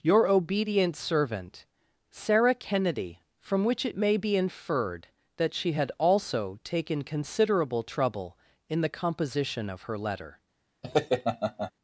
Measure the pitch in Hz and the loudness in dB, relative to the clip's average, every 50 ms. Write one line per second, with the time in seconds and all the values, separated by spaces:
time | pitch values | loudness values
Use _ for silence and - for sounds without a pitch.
0 | - 151 190 220 208 185 196 196 170 156 196 208 214 214 202 196 185 175 156 - | 4 6 6 6 6 6 4 4 4 2 -2 -2 0 2 2 2 2 2 0 -6
1 | - - 170 151 147 117 117 95 90 87 - - - _ _ _ _ _ _ _ | -4 0 2 2 2 0 -2 -6 -6 -10 -16 -20 -20 _ _ _ _ _ _ _
2 | _ _ _ - - - 214 220 240 247 254 247 - - 208 196 190 180 143 113 | _ _ _ -8 0 2 4 4 6 4 2 _ -2 -2 0 2 2 0 0 -2
3 | 95 87 82 _ _ _ _ _ _ - 196 196 196 226 254 - - 233 - 180 | -6 -6 -10 _ _ _ _ _ _ 0 0 2 2 2 0 0 -4 -6 -2 0
4 | 208 208 214 214 190 214 202 190 185 180 - - - - 160 131 113 95 87 85 | 2 2 2 2 0 0 2 2 2 0 -4 -8 -6 -2 0 0 0 -2 -4 -8
5 | - _ _ _ _ _ _ - 165 156 - - - - 151 156 143 123 - - | -12 _ _ _ _ _ _ -2 -2 -2 -2 -2 -2 -2 0 0 -2 -2 -2 0
6 | 156 175 190 208 - - - 117 104 95 98 107 _ - - 165 156 - 160 147 | 4 4 4 4 2 -2 -2 -2 -2 -4 -8 -10 _ -4 -4 -4 -2 -2 -4 -4
7 | 139 - 151 147 147 - - - 220 208 208 180 156 123 123 117 113 - - - | -4 -4 -6 -6 -6 -4 0 0 2 2 2 0 0 0 -2 -4 -4 -4 -2 0
8 | 135 123 104 104 92 87 - _ _ _ _ _ _ _ 156 170 160 156 - - | 0 0 0 -4 -8 -10 -12 _ _ _ _ _ _ _ -2 -2 -2 -2 -4 -2
9 | - 170 160 - 165 131 - 147 139 - - 123 107 101 95 92 - - 113 101 | -4 -4 -2 -2 -4 -2 0 -2 -2 -2 -4 -6 -6 -6 -8 -10 -8 -6 -6 -4
10 | 104 107 98 - 82 73 - _ _ _ _ _ _ _ _ _ - - - 151 | -2 -4 -4 -4 -8 -16 -18 _ _ _ _ _ _ _ _ _ -16 0 0 0
11 | 139 - 127 123 - 120 110 - 107 107 - - 101 - _ _ | 0 2 -4 -2 0 -4 -4 -2 -6 -6 -4 -6 -10 -10 _ _